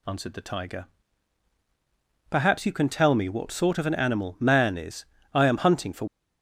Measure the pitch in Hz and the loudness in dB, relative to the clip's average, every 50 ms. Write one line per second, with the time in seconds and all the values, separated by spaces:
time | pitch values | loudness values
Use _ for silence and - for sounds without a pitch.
0 | _ 101 98 95 - 92 - 98 - - 104 95 90 92 - 92 90 _ _ _ | _ -8 -10 -8 -10 -10 -12 -12 -10 -8 -8 -8 -8 -8 -10 -12 -12 _ _ _
1 | _ _ _ _ _ _ _ _ _ _ _ _ _ _ _ _ _ _ _ _ | _ _ _ _ _ _ _ _ _ _ _ _ _ _ _ _ _ _ _ _
2 | _ _ _ _ _ _ - 110 131 190 - - - 208 - - 151 135 - - | _ _ _ _ _ _ 0 2 2 2 0 0 -2 -4 0 0 0 0 2 2
3 | 160 151 135 110 95 92 98 113 135 - - - 170 180 175 - 151 160 175 - | 4 4 4 2 0 -2 -4 -6 -8 -8 -4 -2 0 0 0 0 -2 -2 -2 0
4 | 131 127 117 104 98 90 90 _ 120 127 139 135 127 107 92 85 80 82 - - | 0 0 0 -2 -4 -6 -6 _ 2 4 4 4 4 2 0 -4 -8 -10 -12 -14
5 | - _ _ _ _ _ - 143 139 131 120 - - 185 180 - - 104 87 - | -18 _ _ _ _ _ 2 4 4 4 2 4 4 4 4 4 0 -10 -8 -6
6 | 110 104 _ _ _ _ _ _ | -8 -10 _ _ _ _ _ _